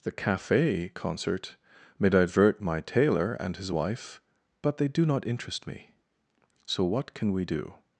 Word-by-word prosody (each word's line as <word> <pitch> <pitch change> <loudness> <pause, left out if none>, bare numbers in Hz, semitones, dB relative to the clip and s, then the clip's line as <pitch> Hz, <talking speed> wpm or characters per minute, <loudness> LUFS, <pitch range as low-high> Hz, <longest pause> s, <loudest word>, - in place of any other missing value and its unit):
The - - -4
cafe 85 +2 +1
concert - - -5 0.4
may 100 - +5
divert 95 +3 +5
my 80 -4 -2
tailor - - +2
and 90 0 -6
his 95 -1 -7
wife, 80 -3 -4 0.4
but 145 0 0
they 145 - +2
do 165 +4 +2
not 135 -6 +1
interest 120 +2 -5
me. - - -13 0.7
So 95 - 0
what 130 - -2
can 105 -3 -1
we 95 -1 -2
do? - - -5
95 Hz, 160 wpm, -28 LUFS, 90-130 Hz, 0.7 s, may